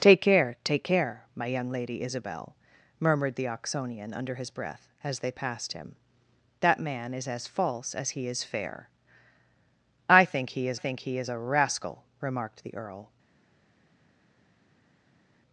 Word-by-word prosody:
"Take 195 -2 +11
care, 180 -12 +6
take 145 -2 +1
care, 150 -11 +1
my 120 - -5
young 125 0 -2
Lady 120 -2 -5
Isabel," 125 -5 -6 0.4
murmured 145 -5 +3
the 130 0 -2
Oxonian 115 -2 -5
under 130 +2 -4
his 125 -1 -7
breath, - - -9
as 140 -3 -3
they 125 - -3
passed 125 -3 -5
him, - - -14 0.7
"that 170 -2 +6
man 130 -4 -5
is 130 +1 -6
as 120 -1 -5
false 130 -6 -2
as 130 0 -2
he 135 -4 -6
is 125 0 -2
fair." - - -7 1.2
"I 185 +1 +12
think 140 -7 -3
he 130 -1 -3
is 125 -2 -3
think 130 +1 -4
he 130 -1 -4
is 125 0 -4
a 120 -1 -4
rascal," 135 +2 +1 0.2
remarked 125 -5 -5
the - - -11
earl. - - -11
130 Hz, 150 wpm, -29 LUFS, 120-140 Hz, 1.2 s, I